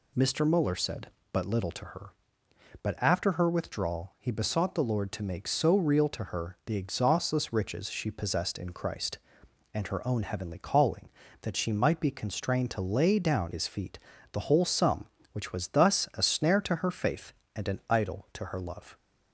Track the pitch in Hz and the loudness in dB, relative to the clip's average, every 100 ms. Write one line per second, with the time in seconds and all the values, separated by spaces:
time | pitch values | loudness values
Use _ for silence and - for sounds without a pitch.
0 | _ 127 131 - 151 170 113 90 - 90 | _ 0 2 2 2 4 2 0 -4 -6
1 | - _ _ 98 95 117 95 - - - | -10 _ _ -2 0 0 0 -4 -12 -12
2 | - _ _ _ _ _ - - 104 98 | -14 _ _ _ _ _ -20 -6 -4 2
3 | 127 180 202 165 170 170 - - 87 82 | 2 4 0 2 2 0 -4 -4 -2 -2
4 | 87 _ 127 107 - 165 185 - 123 104 | -8 _ -4 -2 0 0 0 0 0 0
5 | 101 - 101 90 - - 160 202 156 147 | -2 -4 -4 -4 -4 0 4 4 4 4
6 | 147 - 113 90 85 - - 104 95 - | 2 -2 -4 -4 -4 -8 -4 -4 -4 2
7 | 127 165 - 156 - 110 101 98 98 - | 4 4 2 -2 0 0 0 -6 -8 -6
8 | 110 - 101 87 90 - 92 - 92 - | -6 -4 -2 -2 -2 -6 -8 -4 -6 -4
9 | - - _ - - _ _ 107 98 - | -8 -10 _ -20 -20 _ _ -6 -2 -2
10 | 127 123 98 90 87 85 - 143 127 - | 0 -2 -2 -4 -6 -8 2 4 4 0
11 | - - - - 110 - - 104 131 170 | -14 -20 -20 -8 -6 -2 -2 2 4 4
12 | 147 - 104 - - 127 123 - 92 113 | -2 -2 -6 -4 -2 0 0 -2 0 2
13 | 170 208 165 135 87 101 - - 92 - | 4 2 2 0 0 -4 -6 -6 -6 -10
14 | - - - 101 - 156 175 - 156 - | -20 -20 -6 -6 4 4 4 2 2 2
15 | - _ _ 107 - 92 - 139 185 - | -6 _ _ -10 -6 -6 0 6 6 4
16 | - - - - 156 202 - 165 185 - | -4 -2 0 2 4 2 2 0 -2 0
17 | 90 69 - _ _ - 98 98 - 113 | -2 -2 -12 _ _ -6 -4 -4 2 2
18 | 98 85 - - 98 95 85 87 - - | 2 -6 -12 -10 -8 -6 -6 -10 -14 -20
19 | _ _ _ | _ _ _